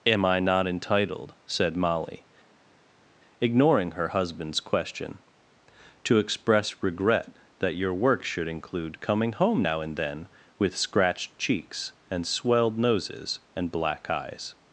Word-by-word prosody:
"Am 110 Hz, -4 st, +5 dB
I 95 Hz, 0 st, +4 dB
not 95 Hz, 0 st, +3 dB
entitled," 100 Hz, +3 st, -1 dB
said -, -, 0 dB
Molly, 85 Hz, -2 st, -2 dB, 1.1 s
ignoring 120 Hz, -, +5 dB
her 80 Hz, -1 st, -2 dB
husband's 85 Hz, -5 st, -2 dB
question, -, -, -4 dB, 0.9 s
"to -, -, +5 dB
express 105 Hz, 0 st, +1 dB
regret 90 Hz, -3 st, +1 dB, 0.3 s
that -, -, 0 dB
your 95 Hz, +1 st, -1 dB
work 125 Hz, +7 st, +3 dB
should 85 Hz, -2 st, -3 dB
include 80 Hz, 0 st, -7 dB
coming 110 Hz, +2 st, +1 dB
home 200 Hz, +6 st, +3 dB
now 80 Hz, 0 st, +1 dB
and 80 Hz, -1 st, -7 dB
then 75 Hz, +3 st, -4 dB, 0.3 s
with -, -, 0 dB
scratched -, -, +1 dB
cheeks, -, -, -2 dB, 0.2 s
and 90 Hz, -2 st, -3 dB
swelled 115 Hz, +1 st, +2 dB
noses, 115 Hz, -9 st, 0 dB
and 90 Hz, -3 st, -3 dB
black 80 Hz, -2 st, -3 dB
eyes?" -, -, -5 dB
95 Hz, 130 wpm, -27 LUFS, 85-110 Hz, 1.1 s, Am